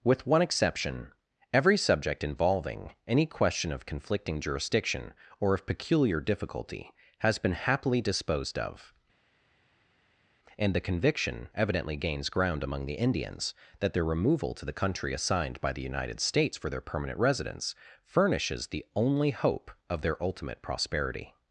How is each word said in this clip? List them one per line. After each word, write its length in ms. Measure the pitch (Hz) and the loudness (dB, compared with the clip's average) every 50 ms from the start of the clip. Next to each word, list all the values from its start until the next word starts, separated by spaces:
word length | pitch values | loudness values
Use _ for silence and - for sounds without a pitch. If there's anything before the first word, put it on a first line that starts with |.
| _ | _
With 220 | 117 131 - - | 4 2 4 4
one 160 | 123 156 160 | 4 4 4
exception 680 | 180 170 - - 107 87 - - - 73 65 64 57 - _ _ _ _ _ _ _ _ - | 4 4 2 2 2 2 2 0 -4 -4 -4 -6 -10 -12 _ _ _ _ _ _ _ _ 2
every 240 | 131 139 185 208 | 6 6 6 4
subject 460 | 196 - - 92 78 73 78 73 - - | 6 4 4 4 4 2 -2 -2 -2 -2
involving 720 | 73 73 - 82 90 98 92 73 65 55 50 92 - - _ _ | -4 2 4 4 4 4 2 -2 -6 -8 -8 -10 -12 -16 _ _
any 200 | - 117 139 160 | 2 4 4 4
question 440 | 156 - - 113 90 - - - 85 | 2 2 2 2 2 2 0 -2 -2
of 140 | 71 67 - | -4 -4 -6
conflicting 560 | - 78 71 - - 104 101 - - 80 76 | -6 -8 -8 -2 -2 -2 -2 0 -2 -4 -2
jurisdiction 720 | 69 78 69 69 - - - 110 - - - - 60 50 - _ - - - _ | -2 -2 -4 -4 -2 2 0 0 2 0 -4 -4 -6 -10 -16 _ -20 -20 -6 _
or 140 | 104 98 98 | 2 2 2
of 140 | 92 - | 2 0
peculiar 520 | - 92 - - - 165 156 139 113 85 76 | -4 -4 -4 0 2 4 4 4 4 4 2
difficulty 720 | 69 - 101 - - - - 62 - - - - - - _ _ _ _ _ _ | 2 0 0 0 -2 -6 -6 -8 -8 -8 -10 -12 -12 -16 _ _ _ _ _ _
has 180 | - 110 107 | 0 0 2
been 300 | - - 98 87 - - | 2 0 0 0 0 0
happily 340 | - 131 139 - 139 123 123 | 0 0 0 2 0 0 2
disposed 560 | 110 104 95 - - - 82 71 67 - - | 0 0 -2 -2 0 0 0 0 -2 -4 -4
of, 360 | 65 55 50 - - - - _ _ _ _ _ _ _ _ _ _ _ _ _ _ _ _ _ _ _ _ _ _ _ _ _ _ _ _ _ _ _ - - - | -4 -6 -6 -8 -12 -20 -20 _ _ _ _ _ _ _ _ _ _ _ _ _ _ _ _ _ _ _ _ _ _ _ _ _ _ _ _ _ _ _ -20 -4 0
and 160 | 104 98 87 | 2 2 2
the 60 | 90 | 2
conviction 680 | - - 92 85 101 147 - - - - 62 57 58 - _ | 0 0 0 2 2 2 2 2 -4 -4 -6 -8 -12 -10 _
evidently 420 | - 110 98 90 87 - 67 78 | -2 0 0 0 -2 -2 -2 -4
gains 320 | 73 92 85 73 71 71 - | -2 -2 -2 -2 -2 -6 -2
ground 340 | - 92 92 90 80 73 | 0 2 2 2 2 -2
among 220 | 69 69 69 69 67 | -2 -4 -4 -4 -4
the 160 | 69 73 - | -6 -4 0
Indians 540 | 117 127 123 80 60 50 50 - - - - - - - - - | 0 0 0 0 -4 -6 -8 -8 -8 -8 -8 -12 -20 -20 -6 -4
that 140 | 98 98 - | -4 0 0
their 100 | 92 82 | 2 2
removal 500 | 80 80 80 92 131 165 143 - 64 60 | 2 2 2 2 2 2 0 -2 -6 -6
to 120 | - - | -6 -8
the 140 | 69 - - | -8 -4 -2
country 340 | 95 95 90 - - 69 65 | -2 -2 -2 -4 -4 -4 -4
assigned 440 | 64 - - 98 90 78 65 62 - | -4 0 0 0 0 0 -2 -4 -4
by 100 | - 69 | -4 -4
the 160 | 65 67 65 65 | -2 -4 -6 -4
United 320 | 65 67 65 60 57 - | -4 -4 -4 -6 -6 -4
States 380 | - - - 147 156 127 - - | -4 0 0 0 0 0 -4 -6
for 100 | - 76 | -6 -6
their 140 | 67 65 | -6 -6
permanent 360 | - - - 76 71 67 62 - | -6 -4 -4 -4 -4 -4 -2 0
residence 560 | 113 135 143 - 71 53 50 50 - - - - - - - _ _ | 2 2 2 0 -4 -6 -6 -6 -8 -10 -10 -12 -20 -20 -20 _ _
furnishes 640 | _ - 170 196 196 127 76 - - - 60 62 | _ 2 2 4 4 2 0 -2 -4 -4 -6 -6
the 180 | - - 76 - _ _ | -6 -8 -8 -8 _ _
only 360 | 104 113 135 139 143 147 147 | 0 2 2 2 2 2 0
hope 420 | 117 - - 135 71 - _ - - _ _ _ | 0 2 0 0 0 0 _ -16 -20 _ _ _
of 140 | 87 78 | -4 -2
their 200 | 73 85 78 - | 0 -2 -2 0
ultimate 380 | 85 95 - - 76 65 58 _ | -4 -4 -4 -6 -8 -8 -10 _
prosperity. 720 | - - 67 - - - - 76 71 65 62 52 - - _ _ _ _ | -6 -8 -4 -4 -4 -2 -2 -2 -2 -2 -4 -8 -10 -14 _ _ _ _